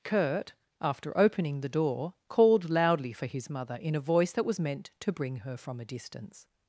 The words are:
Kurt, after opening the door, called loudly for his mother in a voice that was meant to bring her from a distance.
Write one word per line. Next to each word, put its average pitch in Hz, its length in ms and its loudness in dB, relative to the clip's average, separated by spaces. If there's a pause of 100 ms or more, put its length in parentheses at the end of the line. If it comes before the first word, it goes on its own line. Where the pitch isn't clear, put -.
Kurt, 180 500 0 (280)
after 147 340 -4
opening 165 460 2
the 135 80 -6
door, 147 460 -2 (120)
called 220 440 6
loudly 165 420 2
for - 140 -6
his 127 240 -6
mother 127 240 -6
in 156 180 -4
a 143 140 -2
voice 170 260 4
that 226 140 -2
was 220 120 -2
meant 143 420 -4
to 208 120 -2
bring 131 260 -6
her 123 200 -10
from 123 200 -10
a 117 80 -10
distance. - 640 -12 (200)